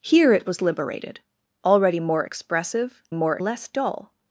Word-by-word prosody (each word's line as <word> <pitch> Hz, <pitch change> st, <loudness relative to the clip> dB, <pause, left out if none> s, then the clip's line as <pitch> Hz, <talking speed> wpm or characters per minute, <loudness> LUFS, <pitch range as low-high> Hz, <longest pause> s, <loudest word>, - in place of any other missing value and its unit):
Here 320 Hz, -7 st, +7 dB
it 190 Hz, -, +1 dB
was 185 Hz, 0 st, -3 dB
liberated, 170 Hz, -3 st, -4 dB, 0.4 s
already 190 Hz, -2 st, +5 dB
more 160 Hz, -2 st, 0 dB
expressive 230 Hz, -, -4 dB
more 160 Hz, -2 st, -1 dB
less 230 Hz, +3 st, -4 dB
dull. 270 Hz, -1 st, -5 dB
185 Hz, 140 wpm, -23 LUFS, 165-235 Hz, 0.4 s, Here